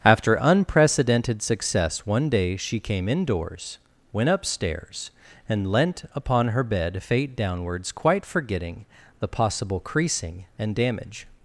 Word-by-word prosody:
After 110 +1 +7
unprecedented 145 - +4
success 80 -8 0
one 120 +9 +1
day 95 -9 +1
she 115 +4 -3
came 100 -3 -3
indoors, 115 - -3 0.3
went - - +1
upstairs, - - -2 0.4
and 100 -3 -2
leant 160 - +1
upon 125 -4 +1
her 130 +4 +1
bed 95 -5 -3
fate 130 +5 -1
downwards 90 -4 -4
quite 175 +5 +2
forgetting 95 - -4 0.3
the - - -3
possible 95 -2 -2
creasing 95 - -2
and 110 -1 -4
damage. 120 -2 -3
110 Hz, 125 wpm, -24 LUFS, 95-135 Hz, 0.4 s, After